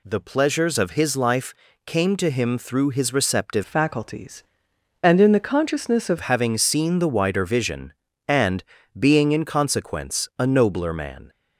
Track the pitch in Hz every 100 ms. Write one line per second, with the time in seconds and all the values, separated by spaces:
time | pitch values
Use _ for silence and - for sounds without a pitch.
0 | - 107 - 131 143 156 170 147 147 147
1 | 156 135 120 123 - - _ _ - 165
2 | 180 196 175 131 120 120 - 127 143 131
3 | 123 135 - 110 - 107 92 156 156 117
4 | 104 - - - _ _ _ _ _ _
5 | 175 175 208 208 - 285 311 285 - 233
6 | - 170 - 123 117 110 - 147 160 180
7 | 170 113 98 95 90 120 101 69 67 _
8 | _ _ - 143 101 92 - - _ 95
9 | 135 151 147 151 156 151 143 110 - 82
10 | 67 - - - 127 135 113 87 85 80
11 | 71 67 64 _ _